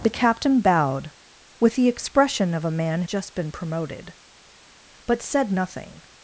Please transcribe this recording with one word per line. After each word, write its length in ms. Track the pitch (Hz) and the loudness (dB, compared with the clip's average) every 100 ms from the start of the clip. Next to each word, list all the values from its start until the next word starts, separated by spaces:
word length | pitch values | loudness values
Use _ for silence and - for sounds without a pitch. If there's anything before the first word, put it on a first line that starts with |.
The 60 | 220 | -2
Captain 520 | - 240 226 277 262 | 2 0 2 2 4
bowed 500 | 190 170 143 135 147 - - - - - | 4 4 2 -2 -8 -18 -20 -20 -20 2
with 160 | 233 | 2
the 120 | 254 247 | 4 2
expression 680 | 240 - 277 277 - 185 | 0 0 2 2 2 -2
of 100 | 165 | 0
a 60 | 165 | -2
man 320 | 160 160 165 | -2 -2 -2
just 320 | 180 202 - | -2 -6 -6
been 160 | - 156 | -8 -8
promoted, 640 | - 165 160 156 127 170 - - - - - - - - - - | -8 -8 -6 -8 -10 -14 -20 -20 -20 -20 -20 -20 -20 -20 -12 -2
but 160 | 233 | -2
said 280 | - 285 233 | 0 -2 0
nothing. 520 | 185 185 - - 151 - - | -2 -2 -8 -16 -20 -20 -20